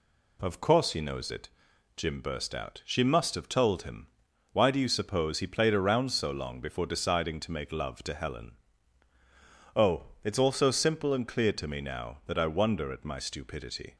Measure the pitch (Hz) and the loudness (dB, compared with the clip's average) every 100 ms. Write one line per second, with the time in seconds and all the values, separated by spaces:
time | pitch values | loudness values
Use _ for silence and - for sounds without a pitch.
0 | _ _ _ _ 95 - - 165 - 85 | _ _ _ _ -6 -2 6 6 6 -2
1 | 73 67 - 53 - _ _ _ _ - | -4 -6 -6 -8 -10 _ _ _ _ -4
2 | 80 69 69 64 - 62 50 - - - | -2 -2 -6 -6 -6 -6 -8 -14 -4 2
3 | 127 165 - 90 - 127 117 90 - 55 | 4 4 2 -6 -2 2 4 2 -6 -12
4 | - _ _ _ _ 92 127 135 127 - | -16 _ _ _ _ 4 4 4 0 0
5 | 98 92 78 76 92 - 113 104 95 113 | 0 0 0 -2 -4 2 4 4 4 2
6 | 131 - 73 69 64 62 71 - 80 82 | 0 -2 -4 -4 -6 -6 -6 -4 -2 -2
7 | - 87 80 78 - 80 76 80 67 58 | 2 2 0 -6 -6 -8 -6 -4 -4 -6
8 | - 73 80 58 57 - _ _ _ _ | -8 -4 -6 -6 -14 -20 _ _ _ _
9 | _ _ _ _ - - - 113 101 80 | _ _ _ _ -20 -20 -4 4 4 4
10 | - - 113 104 135 - 139 120 160 160 | -6 -6 -4 2 2 4 2 4 0 0
11 | 147 135 117 - 110 - 76 71 69 64 | -2 -2 -2 2 2 2 -6 -6 -6 -8
12 | 58 64 - - 82 80 110 95 71 64 | -8 -12 -4 0 0 2 2 2 -2 -6
13 | 76 67 - 73 64 76 64 - - | -8 -8 -8 -10 -10 -10 -10 -12 -12